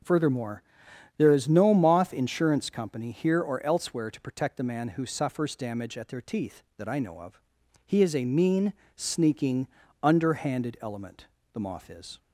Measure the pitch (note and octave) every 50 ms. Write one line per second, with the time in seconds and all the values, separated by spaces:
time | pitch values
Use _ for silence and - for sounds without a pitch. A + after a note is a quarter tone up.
0 | _ - F3+ E3+ E3 D3 C3 B2 A#2 G#2 G#2 - _ _ _ _ - - - -
1 | - _ _ - D3+ D3+ D3 C#3 A#2+ D3+ D#3 F3 G3 G#3+ G#3+ F#3+ E3 D#3+ E3+ F3
2 | F#3 - - D3 B2+ A#2+ - - E3 D#3+ D3+ C3 - - - - A2+ G2 - A2+
3 | A2+ A#2+ A2+ - - D#3+ E3 F3 F3 D3 C3 - - D3 E3 F3 - - - A#2+
4 | A2 A2 - - - - _ - D3+ C3+ _ - C3 B2 A#2+ A#2 A#2+ A#2+ - -
5 | C3 - - - D3+ C3 - - D3+ C#3+ - - C3 A#2+ A#2 A#2 A#2 A2 - B2
6 | A#2 - - B2 - - - A3 D3 G2 - - _ _ _ - G#2 G2+ B2+ D3
7 | B2 F#2 E2 E2+ F2 F2+ _ _ _ _ _ _ _ _ _ _ _ _ F#3+ G3+
8 | G3 F3 D3 C#3 B2 B2 C3 D#3+ F3+ F#3 F#3 F#3+ G3+ G#3 - _ _ _ _ -
9 | - - - - E3 D#3 D3+ - C#3+ C3+ B2+ B2+ C3 _ _ _ _ _ _ _
10 | - D3 D#3+ E3+ E3 D#3+ D#3 - - C#3+ C3 B2+ B2 A#2+ A#2 - - A2 G2+ G2+
11 | G2+ F2+ F2 - - _ _ _ _ _ _ A2+ G2+ F#2+ F2+ E2+ - - F2 E2+
12 | E2+ - - _ _ _